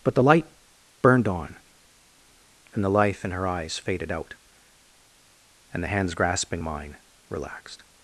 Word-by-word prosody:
But 130 - +1
the 130 - +6
light 155 +4 +7 0.5
burned 125 -3 +7
on, 90 -7 -4 1.2
and 100 - -2
the - - +1
life 100 -1 +3
in 95 - -3
her 95 +1 -3
eyes 85 -3 -4
faded - - -5
out, - - -7 1.4
and 85 - -4
the 85 - -4
hands 95 -4 -1
grasping 90 0 0
mine 75 -2 -9 0.3
relaxed. - - -11
95 Hz, 140 wpm, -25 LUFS, 85-105 Hz, 1.4 s, light